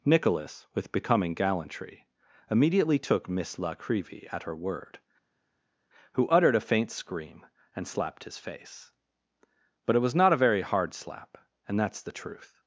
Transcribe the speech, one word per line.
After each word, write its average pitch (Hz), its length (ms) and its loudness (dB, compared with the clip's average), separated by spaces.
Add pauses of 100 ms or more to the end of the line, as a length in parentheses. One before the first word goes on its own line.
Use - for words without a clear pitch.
Nicholas, 104 680 2
with - 180 -6
becoming 95 440 0
gallantry, - 720 -4 (420)
immediately 156 480 4
took - 320 0
Miss 92 300 -4
La 85 160 -4
Creevy - 560 -6
at - 120 -6
her 82 120 -8
word, 85 420 -8 (1160)
who 127 160 2
uttered 165 260 6
a 107 60 4
faint 113 280 2
scream 82 560 -10 (300)
and 85 120 -6
slapped 82 360 -6
his - 160 -14
face; - 520 -14 (960)
but 127 100 2
it 120 60 4
was 123 140 -2
not 185 180 6
a 147 40 2
very 113 260 2
hard 90 320 -2
slap, - 420 -14 (300)
and 101 120 -2
that's 104 220 -2
the - 100 -12
truth. - 560 -16